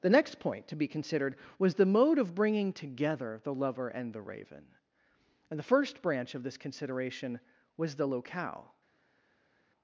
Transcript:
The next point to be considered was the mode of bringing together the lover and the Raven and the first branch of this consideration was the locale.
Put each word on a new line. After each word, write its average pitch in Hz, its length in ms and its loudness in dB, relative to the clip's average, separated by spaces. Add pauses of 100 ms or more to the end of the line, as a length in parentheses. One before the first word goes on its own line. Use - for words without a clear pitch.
The 185 80 4
next 277 300 6
point 120 280 -4
to - 80 -10
be 151 120 0
considered 139 480 -2 (240)
was 190 160 4
the 196 100 8
mode 240 320 6
of 185 180 0
bringing 208 380 2
together 135 720 -4
the 143 100 -4
lover 127 340 -2
and 120 260 -8
the 110 80 -10
Raven 95 520 -14 (760)
and 156 100 -6
the 147 40 -8
first 269 380 2
branch 135 320 -2
of 131 100 -8
this 127 140 -8
consideration 127 800 -6 (380)
was 156 180 -4
the 143 120 0
locale. 135 680 -6 (1080)